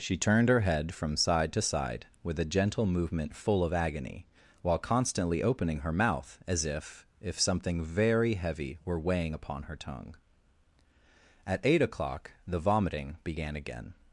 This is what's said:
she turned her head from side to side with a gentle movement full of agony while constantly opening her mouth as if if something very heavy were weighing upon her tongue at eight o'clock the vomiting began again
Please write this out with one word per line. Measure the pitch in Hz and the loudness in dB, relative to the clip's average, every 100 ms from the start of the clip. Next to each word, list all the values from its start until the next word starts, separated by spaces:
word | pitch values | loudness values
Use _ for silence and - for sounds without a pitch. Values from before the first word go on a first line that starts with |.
she | - 92 | -2 0
turned | - 110 117 | 4 6 6
her | 123 | 4
head | 95 76 80 | 4 2 -2
from | - 78 | -4 -2
side | 76 - 82 80 | 0 2 2 2
to | 107 | 0
side | - 76 65 60 - _ | -2 -2 -4 -6 -12 _
with | 87 80 | -4 -2
a | 80 | 2
gentle | 95 101 - 104 | 2 2 2 2
movement | 87 85 85 76 | 2 0 -2 -4
full | - - 101 | -4 0 2
of | 85 | 2
agony | 85 82 76 62 - - _ - _ | 2 0 -2 -8 -12 -18 _ -20 _
while | 87 82 | 0 0
constantly | - 120 123 - 87 85 | 2 2 2 0 0 2
opening | 113 127 85 76 | 2 0 0 0
her | 78 | -2
mouth | 82 113 71 - - - | 2 2 0 -6 -14 -2
as | 87 | -2
if | 76 73 - - - _ | 0 -4 -8 -18 -20 _
if | 90 - | -8 -2
something | - 90 90 85 | 0 0 0 -2
very | 80 85 113 113 117 | -2 2 4 4 2
heavy | 95 85 80 67 - | 0 -2 -2 -6 -8
were | - 85 | -4 -2
weighing | 82 90 82 | 0 0 0
upon | 78 - 71 | -4 -8 -10
her | 67 | -10
tongue | 76 - 65 50 - _ _ _ _ _ _ _ _ _ _ _ _ | -12 -10 -12 -12 -18 _ _ _ _ _ _ _ _ _ _ _ _
at | - 95 127 | -4 0 4
eight | 165 | 4
o'clock | 135 - 71 69 - - - | 2 0 -4 -6 -12 -16 -4
the | 87 | 0
vomiting | 80 107 90 76 69 76 | 4 4 2 -2 -8 -8
began | 90 78 76 73 | -6 -4 -4 -6
again | 69 60 52 - - | -8 -10 -12 -18 -20